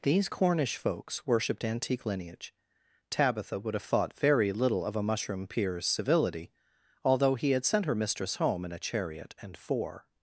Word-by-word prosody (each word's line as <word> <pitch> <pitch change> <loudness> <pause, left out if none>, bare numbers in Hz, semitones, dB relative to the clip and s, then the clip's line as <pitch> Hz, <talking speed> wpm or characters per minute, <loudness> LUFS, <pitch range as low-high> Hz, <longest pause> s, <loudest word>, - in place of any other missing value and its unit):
These 185 +8 +3
Cornish 170 - +1
folks - - -4
worshipped 115 0 +1
antique 120 +3 -2
lineage. 95 -5 -6 0.6
Tabitha - - +1
would 110 +2 -5
have 105 - -3
thought - - 0
very 125 -9 +4
little 125 +3 +1
of 105 - -4
a 105 - -1
mushroom 105 -3 -2
peer's 95 -4 -2
civility, 85 -1 +1 0.5
although 135 +1 +4
he 140 +3 0
had 130 -1 +2
sent 210 -2 +3
her 140 - 0
mistress 105 -3 -1
home 90 0 0
in 90 - -8
a 85 - -8
chariot 85 -8 -5
and - - -13
four. - - -5
110 Hz, 170 wpm, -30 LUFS, 95-130 Hz, 0.6 s, very